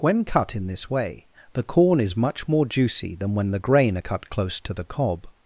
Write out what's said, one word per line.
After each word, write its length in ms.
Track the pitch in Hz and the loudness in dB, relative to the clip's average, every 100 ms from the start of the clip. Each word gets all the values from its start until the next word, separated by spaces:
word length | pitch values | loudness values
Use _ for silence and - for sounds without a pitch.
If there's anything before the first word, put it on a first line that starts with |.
When 240 | 151 220 | 2 0
cut 300 | 220 147 104 | 2 0 0
in 100 | 110 | -4
this 240 | 92 92 - | -4 -6 -4
way, 380 | 135 104 60 _ - - | -2 -4 -8 _ -20 -8
the 80 | - | -8
corn 380 | - 170 180 165 | 0 4 6 4
is 180 | 101 98 | 2 0
much 300 | 123 - - | -2 -2 0
more 180 | 156 | 0
juicy 480 | 135 - 123 - 90 | 2 2 2 0 -4
than 220 | 87 98 | -6 -2
when 160 | 104 101 | 0 0
the 80 | 98 | -2
grain 400 | 123 139 123 | 2 4 4
are 40 | 92 | 0
cut 300 | - 95 - | -4 -8 -4
close 320 | - 92 - | -4 -4 -4
to 140 | - | -6
the 100 | 90 | -8
cob. 420 | 87 - 123 85 - _ | -8 -4 -2 -2 -8 _